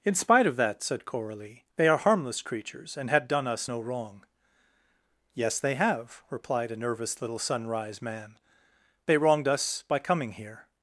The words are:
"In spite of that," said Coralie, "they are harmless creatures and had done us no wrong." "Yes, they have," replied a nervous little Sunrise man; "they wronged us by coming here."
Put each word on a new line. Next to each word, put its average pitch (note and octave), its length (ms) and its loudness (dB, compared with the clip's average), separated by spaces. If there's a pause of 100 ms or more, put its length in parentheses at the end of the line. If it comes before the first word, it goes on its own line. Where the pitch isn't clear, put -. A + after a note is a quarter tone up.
"In D4+ 120 2
spite A#3+ 320 6
of C3 80 0
that," A2+ 260 2
said - 240 -4
Coralie, G#2+ 600 -10 (100)
"they E3 120 4
are D#3 100 6
harmless E3 440 2
creatures - 560 -10
and C3 140 -6
had C#3+ 160 4
done C#3+ 180 0
us A#2 240 -4
no A#2+ 140 -6
wrong." A2 440 -8 (1080)
"Yes, A#2 240 0
they C#3 160 -2
have," C#3 560 -2
replied A#2+ 400 -4
a A2+ 60 -8
nervous A2+ 440 -4
little A#2 180 -6
Sunrise A2+ 640 -4
man; A2 380 -10 (680)
"they D#3+ 100 6
wronged D3+ 320 4
us - 400 -2
by C#3+ 100 2
coming C#3+ 340 0
here." G#2+ 360 -16 (140)